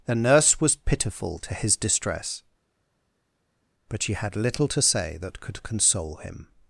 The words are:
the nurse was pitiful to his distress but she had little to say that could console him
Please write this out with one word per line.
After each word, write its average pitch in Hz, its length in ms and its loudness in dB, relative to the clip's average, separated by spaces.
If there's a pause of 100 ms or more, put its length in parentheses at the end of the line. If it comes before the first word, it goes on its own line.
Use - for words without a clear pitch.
the 120 100 -2
nurse 131 440 6
was 156 160 4
pitiful - 640 0
to - 140 -8
his - 240 0
distress - 680 -2 (1500)
but 110 140 -4
she 110 120 -2
had - 220 -6
little 123 320 0
to - 140 0
say 82 380 0
that 92 200 -10
could - 220 -12
console 87 540 0
him - 340 -14 (180)